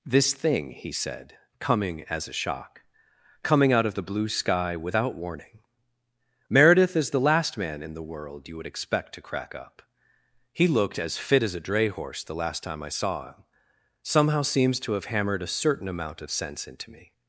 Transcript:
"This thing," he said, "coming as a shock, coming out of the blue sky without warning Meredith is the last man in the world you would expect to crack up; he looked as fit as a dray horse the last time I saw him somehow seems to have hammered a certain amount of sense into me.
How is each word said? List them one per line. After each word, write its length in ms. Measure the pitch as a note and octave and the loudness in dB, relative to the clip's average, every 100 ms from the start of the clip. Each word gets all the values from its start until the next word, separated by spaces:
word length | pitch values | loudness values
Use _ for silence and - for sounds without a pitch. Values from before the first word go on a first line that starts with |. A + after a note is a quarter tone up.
"This 280 | - C3 C3+ | 4 4 4
thing," 380 | - E3 A2 C#2 | 0 0 0 -2
he 200 | B1+ E2+ | -10 -8
said, 460 | - - B1 - - _ _ | -6 -6 -8 -14 -20 _ _
"coming 460 | - A2+ G2 D#2+ | 2 2 2 -4
as 220 | C#2 D#2+ - | -4 -6 -4
a 60 | |
shock, 500 | - - C2+ - - _ _ _ _ _ _ | -6 -4 -6 -10 -20 _ _ _ _ _ _
coming 300 | - D3 C3+ | 2 6 6
out 120 | A#2+ | 6
of 120 | A2 G2 | 4 -2
the 60 | |
blue 260 | F2 G2+ G#2+ | -4 -2 -2
sky 480 | - - F#2 F2+ E2+ | -2 0 0 0 -2
without 380 | E2+ A2 B2 | 0 0 0
warning 460 | E2+ F2 D#2+ - - _ _ _ _ _ _ _ _ _ | -4 -8 -8 -14 -20 _ _ _ _ _ _ _ _ _
Meredith 440 | C3 D3+ F3 F3+ E3 | 6 8 8 4 2
is 160 | C#3 | 0
the 80 | C3+ | 2
last 360 | C#3+ D#3+ D#3 - | 2 2 0 -4
man 220 | E2+ D2+ | -4 -4
in 140 | D#2 | -8
the 80 | D#2+ | -10
world 460 | D#2 D#2+ D2 C#2+ D2 | -10 -10 -10 -12 -12
you 80 | D#2+ | -10
would 100 | D2+ | -10
expect 460 | - - G2 - | -10 -4 -4 -4
to 100 | - | -18
crack 320 | - D2 - | -8 -8 -8
up; 280 | C2 C2 _ _ _ _ _ _ _ _ | -14 -16 _ _ _ _ _ _ _ _
he 140 | - F3 | 2 4
looked 300 | B2 G2+ - | 4 2 -2
as 200 | E2 - | -4 -6
fit 240 | - C3+ | 2 4
as 120 | A2+ | 4
a 60 | F2+ | -4
dray 280 | D#2+ G#2 A2 | -2 0 0
horse 360 | - C#2 C2+ | -2 -8 -10
the 100 | - | -8
last 300 | D#2+ E2 - | -4 -4 -4
time 180 | F#2 D#2 | -8 -8
I 60 | D2+ | -8
saw 460 | - G2+ E2 B1+ | -4 -4 -4 -8
him 100 | - _ _ _ _ _ _ | -18 _ _ _ _ _ _
somehow 380 | - D#3 D3+ D3+ | 2 4 4 2
seems 400 | C3+ - C3 B2+ | 0 2 2 2
to 140 | - | -2
have 180 | G2+ - | -4 -2
hammered 300 | A2 G2+ G2 | -2 0 -2
a 120 | F2 | -4
certain 320 | - D#3 C#3 F#2+ | -2 0 0 -4
amount 360 | F2 D#2 D2+ | -6 -6 -8
of 80 | D2+ | -6
sense 360 | - D2+ D2 - | -6 -6 -8 -12
into 240 | C2 - | -14 -16
me. 220 | - - _ | -16 -20 _